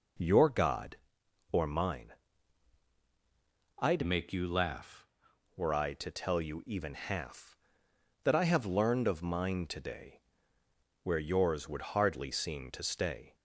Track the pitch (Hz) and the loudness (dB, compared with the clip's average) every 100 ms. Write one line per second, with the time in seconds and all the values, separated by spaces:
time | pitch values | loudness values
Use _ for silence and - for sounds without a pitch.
0 | _ - 85 104 151 123 80 60 - - | _ -4 6 6 6 4 2 0 -6 -16
1 | _ _ _ _ _ 90 78 78 90 65 | _ _ _ _ _ 0 2 0 -2 -4
2 | 55 - _ _ _ _ _ _ _ _ | -12 -20 _ _ _ _ _ _ _ _
3 | _ _ _ _ _ _ _ - 135 175 | _ _ _ _ _ _ _ -2 0 2
4 | 87 90 - 92 87 90 87 - - - | 2 0 0 -4 0 2 0 -2 -12 -20
5 | _ _ _ _ _ - 82 73 76 73 | _ _ _ _ _ -4 0 0 0 -4
6 | 85 - - 87 78 78 - 98 73 71 | -10 -6 -2 0 -2 -6 -6 -6 -6 -10
7 | - 95 65 - - _ _ _ _ _ | -6 -6 -6 -14 -20 _ _ _ _ _
8 | _ _ 139 147 175 170 107 92 110 123 | _ _ 0 2 2 2 2 2 4 4
9 | 110 82 87 87 92 92 85 78 67 58 | 2 0 -2 0 0 -2 -4 -6 -8 -10
10 | - - _ _ _ _ _ _ _ _ | -14 -20 _ _ _ _ _ _ _ _
11 | 92 82 78 92 90 76 76 71 - 104 | -2 0 2 4 4 2 -4 -8 -2 2
12 | 104 76 69 - - 73 65 - - - | 2 2 -6 -4 -4 -6 -10 -8 -8 -2
13 | 90 60 - _ | -2 -4 -12 _